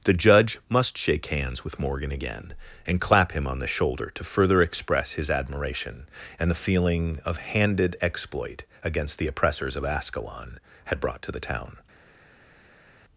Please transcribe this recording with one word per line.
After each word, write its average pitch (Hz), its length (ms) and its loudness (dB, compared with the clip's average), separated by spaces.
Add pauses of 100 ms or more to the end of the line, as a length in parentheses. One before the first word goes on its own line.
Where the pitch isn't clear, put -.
The 101 120 4
judge 104 420 6 (100)
must 123 300 2
shake - 300 0
hands 65 360 -4
with - 160 -10
Morgan 69 320 -4
again, 62 440 -8 (320)
and 90 120 0
clap 95 340 6
him 73 120 -2
on 65 140 -4
the 62 80 -4
shoulder 69 480 -2
to - 80 -8
further 95 360 4
express - 520 2
his 76 180 -4
admiration 69 800 -6 (300)
and 85 100 2
the 85 60 2
feeling 85 680 2
of 87 140 -4
handed 98 640 2
exploit 67 640 -4 (180)
against 78 380 -2
the 80 80 -2
oppressors 69 480 0
of 69 100 -4
Ascalon 60 760 -6 (260)
had - 140 -4
brought 65 220 -4
to - 100 -8
the - 80 -10
town. - 420 -8 (1400)